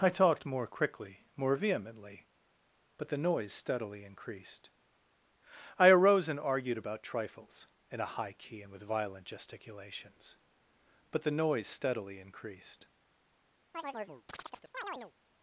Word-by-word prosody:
I 185 - +8
talked 180 -5 +4
more 130 -3 -2
quickly, 95 -2 -4
more 135 0 +2
vehemently; 115 - -3 0.7
but - - -8
the 145 - -2
noise 160 - 0
steadily 105 -4 -2
increased. 100 -1 -12 1.1
I 185 - +11
arose 190 -1 +9
and 150 -2 -2
argued 130 -4 -1
about 110 0 -7
trifles, - - -7 0.2
in - - -8
a - - -4
high - - -4
key 105 -2 -14
and 100 -1 -18
with 100 +1 -16
violent 105 -3 -4
gesticulations; - - -10 0.7
but 155 - -2
the 150 -2 0
noise 150 -9 +1
steadily 100 -6 -1
increased. 95 0 -12
115 Hz, 115 wpm, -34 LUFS, 100-155 Hz, 1.1 s, I